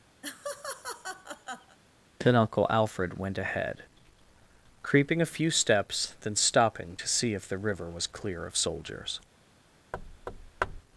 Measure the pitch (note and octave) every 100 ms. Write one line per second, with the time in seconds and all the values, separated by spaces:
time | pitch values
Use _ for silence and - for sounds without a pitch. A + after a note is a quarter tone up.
0 | _ _ C#4+ - C#5+ C#5 D5 C5 B4+ A4+
1 | F#4 F#4+ - - - B3 - - - -
2 | - _ B2+ B2 A2 - G2 A2+ G#2+ -
3 | F2+ - F#2+ F#2+ G2 - - - - _
4 | - _ - - - - - - - C#3+
5 | C#3+ E3 E3 - D#3+ - - G#2+ F#2+ -
6 | - - G#2+ G#2 - C3 A2+ - F2 F#2
7 | - - B2 G2 - F#2+ G#2+ F2+ E2+ E2+
8 | - - G#2 E2+ E2+ - - D#2+ D#2 -
9 | - - - _ _ _ _ _ _ -
10 | - - - - - - - - -